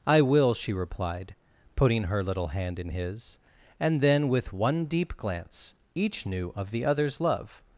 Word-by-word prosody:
"I 155 Hz, +1 st, +8 dB
will," 135 Hz, -3 st, +5 dB
she 110 Hz, -, -2 dB
replied, 90 Hz, +1 st, -5 dB, 0.4 s
putting 115 Hz, -6 st, +4 dB
her 100 Hz, +2 st, -1 dB
little 95 Hz, -2 st, -2 dB
hand 90 Hz, -2 st, -5 dB
in 90 Hz, -1 st, -7 dB
his, 90 Hz, +6 st, -6 dB, 0.4 s
and 160 Hz, -3 st, +2 dB
then, 145 Hz, 0 st, +5 dB
with 125 Hz, -4 st, 0 dB
one 140 Hz, -, +1 dB
deep 165 Hz, +2 st, -2 dB
glance, 90 Hz, -6 st, -5 dB, 0.2 s
each 200 Hz, +5 st, -1 dB
knew 90 Hz, -2 st, -5 dB
of 100 Hz, -1 st, -6 dB
the 115 Hz, +1 st, -3 dB
other's 145 Hz, -1 st, +1 dB
love. 165 Hz, 0 st, -1 dB
110 Hz, 170 wpm, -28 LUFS, 95-145 Hz, 0.4 s, I